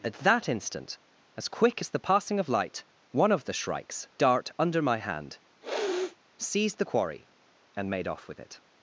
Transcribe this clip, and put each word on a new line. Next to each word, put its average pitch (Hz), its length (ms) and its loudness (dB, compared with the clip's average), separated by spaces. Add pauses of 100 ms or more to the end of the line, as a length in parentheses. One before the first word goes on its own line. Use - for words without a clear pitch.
At 107 100 -2
that 208 360 2
instant, 95 480 -4 (400)
as - 100 -8
quick - 320 2
as - 120 -6
the 143 80 -2
passing 202 400 2
of 175 100 -2
light, 101 340 0 (280)
one 180 200 4
of 170 120 2
the 98 100 -6
shrikes - 540 -6 (100)
dart 127 400 4
under 165 240 2
my 123 160 2
hand, 82 400 -6 (1000)
seized - 400 -2
the 202 60 0
quarry 90 460 -2 (480)
and 101 120 -2
made 92 200 -2
off 80 200 -6
with 78 120 -14
it. - 200 -18 (220)